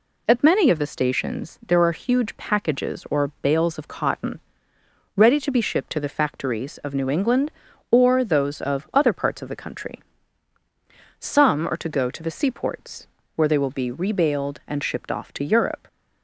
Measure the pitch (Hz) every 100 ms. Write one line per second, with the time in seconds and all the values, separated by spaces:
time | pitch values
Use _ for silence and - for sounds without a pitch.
0 | _ _ - 247 302 392 320 156 147 -
1 | 127 127 139 113 - - - 175 170 165
2 | - 247 220 - - 208 - 151 - -
3 | - 147 143 _ 139 160 165 151 - -
4 | 143 - - - _ _ _ _ _ _
5 | _ - 226 294 294 247 - 147 - 156
6 | 143 - 151 - 135 110 139 - 143 139
7 | 131 151 208 254 294 _ - _ _ 247
8 | 247 254 233 151 139 - - 139 - 277
9 | 277 - 113 - 127 - - - - -
10 | _ _ _ _ _ _ _ _ _ _
11 | - _ - - 269 151 165 165 165 147
12 | 127 - 160 - 269 - - - - -
13 | - _ _ - 151 147 139 135 127 139
14 | 196 190 160 143 139 143 - 147 - -
15 | - 110 - - 143 220 196 - _ _
16 | _ _